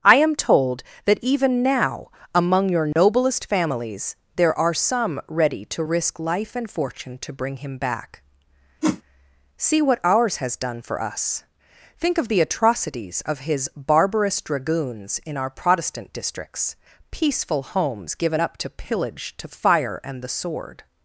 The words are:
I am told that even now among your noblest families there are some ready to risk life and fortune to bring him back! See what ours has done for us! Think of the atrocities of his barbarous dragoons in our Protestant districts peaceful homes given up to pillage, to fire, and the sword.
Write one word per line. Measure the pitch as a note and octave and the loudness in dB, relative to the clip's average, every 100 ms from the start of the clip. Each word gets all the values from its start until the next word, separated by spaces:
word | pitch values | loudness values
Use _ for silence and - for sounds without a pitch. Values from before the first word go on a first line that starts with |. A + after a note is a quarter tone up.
I | G3+ | 8
am | B3+ D#4 | 8 6
told | D4+ - E3+ C3 B2+ - - | 2 4 4 4 -2 -8 -4
that | - G3+ | 2 2
even | B3+ C4+ C4 B3 | 2 2 2 2
now | B3+ C4+ C#3+ B2 - - - | 2 2 0 -2 -14 -20 0
among | F3+ F3 F#3 G3 | 2 4 4 4
your | E3+ D3+ | 2 2
noblest | D#3 G3 A3+ B3+ B3+ | 4 4 4 2 -2
families | - F#3+ E3 B2 A#2 G2+ - - _ | -2 0 2 -2 -4 -6 -10 -12 _
there | - E3+ - | 2 2 4
are | E3+ | 0
some | E3 - B3 A3 C#3 - | 0 -2 0 -2 -4 -4
ready | D#3+ D3+ A2 | 2 2 0
to | G#2 - | -8 -6
risk | D#3 E3+ - - | -2 0 -2 -6
life | D#3+ F3+ A3 | -4 -4 -4
and | B3 A#3 | -8 -6
fortune | - C3 - B2+ B2+ | -4 -6 -6 -14 -12
to | - | -12
bring | C3+ C3 C3+ | -8 -8 -6
him | C#3 C3 | -10 -4
back! | B2+ A#2 - - _ _ _ _ _ _ - - _ _ _ _ _ _ | -4 -4 -8 -20 _ _ _ _ _ _ -2 -2 _ _ _ _ _ _
See | - D#4 | -2 2
what | C#4+ A#3+ | 2 2
ours | F3 G#3 A#3 - | 4 4 2 0
has | B2+ - | -6 -4
done | B2+ A#2+ | -6 -6
for | - A2 | -6 -4
us! | G#2+ - - - _ _ _ _ - _ | -4 -6 -6 -8 _ _ _ _ -20 _
Think | F4 E4+ | 0 0
of | A3+ | 0
the | G3+ | 2
atrocities | - - A3 A#3+ - B2 F#2+ - | 2 2 2 2 -6 -8 -8 -8
of | - C#3+ | -6 -6
his | C3+ C#3 C3 | -2 -4 -4
barbarous | - C3+ D#3 G3 G#3+ G3+ - | -8 2 4 4 0 -2 -4
dragoons | - C#3+ C3+ E3 C#3 A2 G2 - - | -4 -4 -2 -2 -2 -6 -8 -10 -6
in | D3 | -6
our | C3 | -6
Protestant | - - F3+ - - G2 | -2 2 2 0 -8 -10
districts | B2 - - E2 - - - _ _ _ | -8 -8 -8 -10 -8 -8 -8 _ _ _
peaceful | - D4+ - - C#3 | -2 -2 0 -2 -2
homes | - F#3+ D#3 G#2+ E2 | -2 -2 -2 -4 -10
given | - D#3+ D#3 | -4 -2 0
up | E3 - | -2 -4
to | C#3 | -12
pillage, | - - G#3+ B2+ C#3+ - - | -10 -6 -2 -2 -6 -14 -12
to | - | -16
fire, | - G3 E3+ A#2+ F#2+ | -2 2 2 0 -6
and | C3+ C3 | -8 -10
the | B2 | -8
sword. | - F3 C3+ - - _ _ | -6 -6 -6 -10 -16 _ _